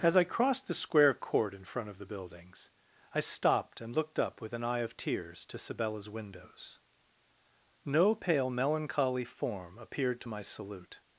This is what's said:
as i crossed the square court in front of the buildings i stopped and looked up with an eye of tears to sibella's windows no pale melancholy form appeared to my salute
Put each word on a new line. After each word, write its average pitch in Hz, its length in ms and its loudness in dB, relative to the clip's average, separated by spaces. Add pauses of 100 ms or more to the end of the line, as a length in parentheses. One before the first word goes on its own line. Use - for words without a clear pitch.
as 170 140 6
i 180 60 8
crossed 247 440 0
the 160 60 -4
square 147 400 6
court 110 400 0
in 95 100 -14
front 110 240 -6
of 98 120 -12
the 98 80 -10
buildings 90 640 -10 (420)
i 151 60 2
stopped - 640 2
and 117 140 -8
looked 156 220 0
up 110 240 -2
with 110 100 -6
an 117 120 -4
eye 120 160 0
of 117 180 -4
tears 87 480 -4
to - 140 -8
sibella's 107 500 -4
windows 101 720 -12 (1040)
no 170 300 4
pale 147 340 2
melancholy 131 760 0
form 98 540 -6
appeared 123 440 -2
to - 80 -10
my 107 140 -6
salute 98 600 -8 (160)